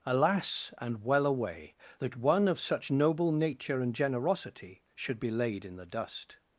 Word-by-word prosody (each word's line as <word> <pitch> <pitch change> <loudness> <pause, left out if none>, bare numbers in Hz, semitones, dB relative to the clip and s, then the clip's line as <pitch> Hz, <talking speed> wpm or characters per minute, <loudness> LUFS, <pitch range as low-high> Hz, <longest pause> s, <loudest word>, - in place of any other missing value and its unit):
Alas, 155 +9 +2
and 120 -3 -5
well 140 +4 +4
away, 110 - -2 0.2
that 130 0 -5
one 165 +11 +4
of 180 - +2
such - - -2
noble 160 +4 +4
nature 140 -4 0
and 120 -2 -1
generosity 130 - -2
should 130 -4 -4
be 120 0 -2
laid 110 -4 -2
in 90 -2 -12
the 90 - -13
dust!' 85 - -8
130 Hz, 165 wpm, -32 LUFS, 115-150 Hz, 0.2 s, well